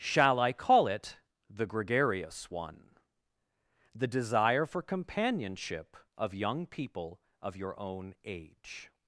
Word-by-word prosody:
"Shall 135 -2 +6
I 125 0 +4
call 255 - +6
it - - -6 0.3
the 110 +3 -4
gregarious 110 -1 0
one, - - -11 1.0
the 130 +5 -2
desire 120 +2 +3
for 180 +3 -5
companionship 190 - -4 0.2
of 110 -3 -3
young 105 - -3
people 90 - -9 0.2
of 95 -1 -8
your 95 0 -8
own 95 -1 -9
age?" 85 -7 -12
115 Hz, 120 wpm, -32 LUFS, 95-140 Hz, 1.0 s, Shall